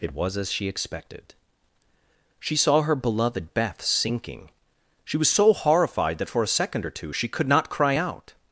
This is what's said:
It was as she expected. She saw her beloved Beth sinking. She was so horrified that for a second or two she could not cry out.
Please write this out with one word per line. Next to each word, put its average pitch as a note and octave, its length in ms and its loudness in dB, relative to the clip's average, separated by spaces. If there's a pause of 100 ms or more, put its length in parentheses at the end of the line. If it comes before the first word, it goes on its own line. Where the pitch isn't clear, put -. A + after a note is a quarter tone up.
It D2 120 -6
was F2+ 220 -4
as G2+ 160 -4
she - 160 -4
expected. - 640 -10 (1040)
She - 160 -4
saw D3+ 260 4
her D3+ 140 2
beloved A#2 580 -2
Beth A2+ 280 -2
sinking. - 680 -4 (560)
She - 100 -4
was D#3 140 4
so G#3 240 6
horrified C3 640 2
that F#2 120 -4
for A#2+ 120 0
a G#2+ 60 0
second - 380 -2
or G#2 40 -6
two - 240 -8
she A#2 160 -4
could C#3 200 -2
not C#3+ 220 2
cry C#3 280 2
out. D#3+ 380 -6 (180)